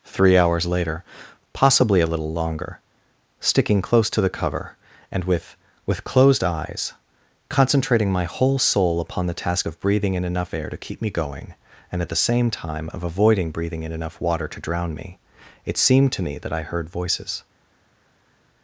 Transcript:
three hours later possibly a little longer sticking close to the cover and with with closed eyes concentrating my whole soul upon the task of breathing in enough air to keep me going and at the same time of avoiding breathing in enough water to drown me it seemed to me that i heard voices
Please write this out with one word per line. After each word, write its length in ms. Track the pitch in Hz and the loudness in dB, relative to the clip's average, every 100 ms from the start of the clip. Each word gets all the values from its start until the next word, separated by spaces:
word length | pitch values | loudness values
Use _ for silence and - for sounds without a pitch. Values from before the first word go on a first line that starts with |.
three 320 | - - 95 92 | -10 4 6 6
hours 280 | 87 85 | 4 2
later 380 | 85 87 82 78 - - - _ _ | 0 0 -2 -4 -10 -20 -20 _ _
possibly 480 | - 135 - 117 95 | 0 2 4 4 4
a 60 | 82 | 2
little 260 | 80 78 | 0 -4
longer 460 | 82 82 78 - - _ _ _ _ _ _ | -2 -2 -4 -8 -12 _ _ _ _ _ _
sticking 420 | - - - 101 | 0 0 2 0
close 280 | - 120 107 | 4 2 2
to 100 | - | 0
the 80 | 95 | 0
cover 460 | - 80 78 82 - _ - _ | 0 -2 -2 -8 -18 _ -20 _
and 140 | 90 | -4
with 300 | 87 87 - - _ _ | 0 0 -2 -20 _ _
with 180 | - 98 | -4 -4
closed 400 | - 131 135 131 | 0 4 6 4
eyes 500 | 90 82 78 - - - _ _ _ _ _ | 0 -2 -6 -8 -10 -12 _ _ _ _ _
concentrating 600 | - 127 139 - 117 101 | 2 4 2 2 2 2
my 120 | 92 | 0
whole 340 | 87 - 131 135 | -2 0 0 2
soul 440 | - 104 90 85 | 0 2 2 0
upon 260 | 78 - 90 | -2 -2 -2
the 80 | |
task 340 | 85 87 87 82 | -2 -2 -2 -4
of 140 | 78 | -2
breathing 340 | 98 104 98 | 0 2 0
in 100 | 92 | 0
enough 280 | 90 90 90 | -2 -2 -2
air 160 | 82 76 | -4 -6
to 60 | 80 | -8
keep 240 | - 101 | -10 -6
me 100 | 110 | -4
going 440 | 85 73 73 - - _ - _ | -2 -4 -6 -12 -18 _ -20 _
and 120 | 87 | -4
at 80 | 85 | -2
the 60 | 82 | -2
same 340 | - 120 120 | 0 2 0
time 400 | - 82 78 78 | -2 -6 -6 -6
of 100 | 82 | -6
avoiding 480 | 85 87 107 104 82 | -6 2 4 4 0
breathing 320 | 80 82 80 | -4 -4 -6
in 100 | 80 | -6
enough 280 | 80 82 - | -6 -8 -4
water 260 | 85 82 78 | -2 -2 -4
to 120 | - | -8
drown 340 | 80 85 85 | -6 -4 -4
me 240 | 80 - - _ _ - _ | -6 -12 -16 _ _ -20 _
it 140 | - - | -6 -2
seemed 340 | - 131 135 | 2 4 4
to 100 | - | 0
me 140 | 82 71 | -4 -6
that 160 | 80 | -4
i 80 | 82 | -4
heard 280 | 80 85 80 | -4 -6 -4
voices 520 | 85 87 - - - _ _ _ _ _ _ _ _ _ _ _ _ | -6 -4 -4 -8 -12 _ _ _ _ _ _ _ _ _ _ _ _